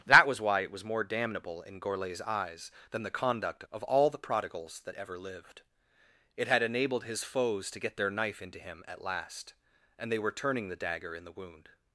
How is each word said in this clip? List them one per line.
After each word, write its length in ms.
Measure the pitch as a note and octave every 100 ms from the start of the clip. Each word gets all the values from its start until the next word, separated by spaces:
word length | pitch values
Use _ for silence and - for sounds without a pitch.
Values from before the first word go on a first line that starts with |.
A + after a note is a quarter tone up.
That 220 | - C#3+ D3
was 140 | A#2+
why 200 | G#2+ G2
it 100 | F#2
was 120 | F#2+
more 200 | G#2+ A2
damnable 580 | G2+ A2 A#2 G2 F2+ E2+
in 180 | F#2 F#2+
Gourlay's 420 | G2+ F#2+ F#2+ F2+
eyes 500 | A2+ G#2+ F2 E2+ - - -
than 120 | A2+
the 80 | G#2
conduct 540 | - B2+ A#2 F#2 - -
of 120 | G#2+
all 260 | - C3+ D3
the 80 | C#3
prodigals 640 | - A2 F#2 F2 E2 -
that 140 | -
ever 240 | F#2 G2 F2+
lived. 440 | F#2+ F#2 - - _ _ _ _ _ _ _ -
It 120 | A#2+
had 140 | B2
enabled 420 | A#2 A#2+ C3+ B2
his 200 | A2+ A2
foes 460 | - C3+ B2 G2+ G2
to 100 | G2+
get 160 | A2+ -
their 140 | G2+
knife 300 | G2+ A2 G2+
into 180 | F#2 F#2
him 260 | F#2+ E2 -
at 160 | F2+
last, 520 | F#2+ F2+ E2 - - _ _ _ _ -
and 120 | A#2
they 80 | A2+
were 140 | G#2
turning 360 | - C#3 B2+ G2
the 80 | F2
dagger 380 | F2 E2+ F2
in 100 | E2
the 80 | E2+
wound. 360 | E2+ F#2 D#2+ D#2 _ _